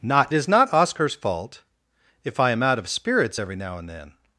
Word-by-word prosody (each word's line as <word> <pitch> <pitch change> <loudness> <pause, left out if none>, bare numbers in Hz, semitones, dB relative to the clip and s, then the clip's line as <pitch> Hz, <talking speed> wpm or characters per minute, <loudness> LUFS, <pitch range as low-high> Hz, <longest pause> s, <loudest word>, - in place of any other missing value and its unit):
Not 140 +5 +2
is 155 0 0
not 240 +7 +5
Oscar's 165 -4 +2
fault, - - -7 0.6
if - - -9
I 130 -1 +4
am 115 +2 -2
out 130 -2 +2
of - - -11
spirits 245 - -1
every 95 -3 -7
now 95 -2 -10
and 85 -1 -15
then. 75 -3 -17
130 Hz, 205 wpm, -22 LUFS, 95-155 Hz, 0.6 s, not